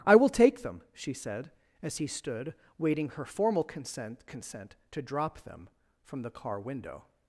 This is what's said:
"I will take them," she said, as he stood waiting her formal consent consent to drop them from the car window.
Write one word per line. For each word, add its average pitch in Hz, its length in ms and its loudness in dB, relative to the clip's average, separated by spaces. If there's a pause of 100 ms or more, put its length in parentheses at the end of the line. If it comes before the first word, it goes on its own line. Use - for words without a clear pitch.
"I 202 100 10
will 262 140 10
take - 340 6
them," 87 180 -8 (120)
she - 200 -6
said, 123 380 -6 (320)
as 156 140 -6
he 151 100 -4
stood 123 480 -6 (240)
waiting 151 300 2
her 151 160 -8
formal 202 380 2
consent 135 640 -10
consent 107 500 -14 (160)
to 147 100 -6
drop 143 400 -4
them - 260 -16 (380)
from 139 160 -8
the 117 100 -8
car 104 260 -6
window. 101 460 -10 (240)